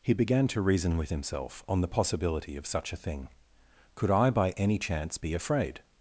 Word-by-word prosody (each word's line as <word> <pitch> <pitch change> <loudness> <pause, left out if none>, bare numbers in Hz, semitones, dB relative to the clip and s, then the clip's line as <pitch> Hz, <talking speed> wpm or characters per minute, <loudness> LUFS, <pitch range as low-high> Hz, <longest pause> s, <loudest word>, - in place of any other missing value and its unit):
He 120 - +4
began 130 +3 +4
to 110 - -1
reason 95 -3 +2
with 80 -1 -3
himself 75 -4 -5
on 95 -1 +1
the 90 - -3
possibility 80 -4 0
of 70 - -11
such - - -3
a - - -11
thing: 70 -3 -7 0.7
"Could 105 - 0
I 120 +7 +6
by 95 -7 +2
any 100 +2 +1
chance 80 -5 -3
be 80 -1 -5
afraid?" 85 0 -1
90 Hz, 200 wpm, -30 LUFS, 80-105 Hz, 0.7 s, I